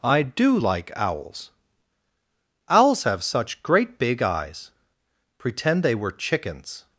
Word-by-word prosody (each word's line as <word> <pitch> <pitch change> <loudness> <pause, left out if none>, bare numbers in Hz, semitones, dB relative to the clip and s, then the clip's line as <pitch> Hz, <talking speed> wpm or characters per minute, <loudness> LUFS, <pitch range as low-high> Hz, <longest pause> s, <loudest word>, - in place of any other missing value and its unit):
I 140 +5 +4
do 240 - +2
like 95 - -1
Owls. - - -6 1.2
Owls 250 +5 +6
have 95 -3 -1
such - - -3
great 235 +9 +2
big 125 +1 -1
eyes. - - -4 0.7
Pretend 155 +8 -1
they 115 - +2
were 105 -2 -4
Chickens 95 - -6
145 Hz, 120 wpm, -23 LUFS, -, 1.2 s, Owls